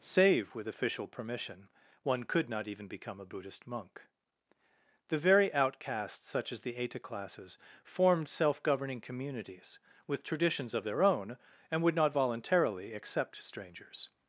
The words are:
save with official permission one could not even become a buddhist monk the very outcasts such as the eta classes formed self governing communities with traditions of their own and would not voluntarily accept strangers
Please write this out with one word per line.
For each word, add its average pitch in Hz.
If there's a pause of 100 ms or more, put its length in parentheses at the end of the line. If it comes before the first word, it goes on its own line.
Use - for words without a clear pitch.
save 185
with 110
official 110
permission 110 (340)
one 127
could 151
not 107
even 104
become 98
a 98
buddhist 95
monk 113 (1080)
the 156
very 190
outcasts 131
such -
as 117
the 120
eta 123
classes 98 (240)
formed 180
self -
governing 135
communities 123 (300)
with 143
traditions 151
of 110
their 107
own 127 (320)
and 165
would 165
not 151
voluntarily 117
accept -
strangers - (180)